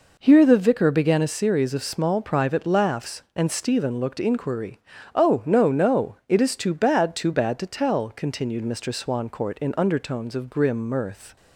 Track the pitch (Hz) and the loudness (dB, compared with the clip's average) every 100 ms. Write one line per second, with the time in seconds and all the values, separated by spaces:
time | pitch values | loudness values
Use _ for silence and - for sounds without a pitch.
0 | _ _ - 302 285 233 190 247 160 147 | _ _ 6 8 8 6 4 2 2 2
1 | 151 156 156 - 214 170 131 135 - - | 2 2 0 -2 0 0 0 -4 -6 -4
2 | 160 202 214 147 135 160 165 190 202 120 | -2 -2 -2 -2 0 -2 0 0 0 -2
3 | - - _ - 165 - - 254 139 120 | -10 -16 _ -4 -4 -2 -2 0 -2 -2
4 | 131 - 220 240 - 117 110 - _ - | -6 -2 -2 -2 -4 -6 -8 -14 _ -20
5 | - - 339 151 117 226 185 135 208 233 | -6 2 2 2 2 2 2 2 2 0
6 | 107 - - 196 262 - 196 160 240 294 | -2 -10 -2 2 2 -2 -4 0 2 2
7 | 170 - 165 143 113 123 190 - 277 170 | 0 -2 -2 -2 -2 -4 -10 -4 -2 -2
8 | 110 - 147 - 123 117 113 117 - - | -4 -6 -8 -4 -6 -4 -4 -6 -6 -8
9 | - 120 117 - 107 - 143 - 196 151 | -4 -4 -6 -6 -6 -4 -4 -2 0 -2
10 | - 123 117 127 127 143 143 117 113 131 | -4 -8 -6 -8 -8 -2 0 0 -4 -4
11 | 101 98 - _ _ | -6 -10 -20 _ _